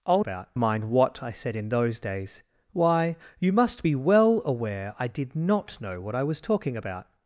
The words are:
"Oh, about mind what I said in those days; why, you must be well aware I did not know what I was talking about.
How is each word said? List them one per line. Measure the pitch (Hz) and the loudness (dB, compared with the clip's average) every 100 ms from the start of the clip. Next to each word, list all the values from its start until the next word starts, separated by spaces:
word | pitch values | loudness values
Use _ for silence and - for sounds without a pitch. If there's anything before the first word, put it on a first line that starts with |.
"Oh, | - 185 | 2 2
about | 202 92 - 123 | 2 -6 -8 0
mind | 113 107 107 | 0 0 0
what | 123 131 - | 4 2 0
I | 123 | -10
said | - 123 110 | -6 -6 -6
in | 107 | -2
those | 120 120 110 | 0 0 -2
days; | 107 98 95 - _ _ _ | -6 -6 -8 -10 _ _ _
why, | 185 170 165 165 165 - _ | 0 2 2 0 -4 -14 _
you | 180 | 2
must | 202 240 - | 4 2 0
be | 165 | 0
well | 139 143 208 220 226 | 0 4 6 6 4
aware | 156 120 110 98 98 - | 0 -2 -2 -4 -8 -6
I | 127 | -6
did | - 131 | -4 -6
not | 156 170 208 - - | -2 0 0 -2 -10
know | 104 90 | -8 -6
what | 98 | -4
I | 120 | -4
was | 143 156 | -2 -4
talking | - 208 143 117 | -2 -2 0 -6
about. | 104 92 - _ | -8 -10 -12 _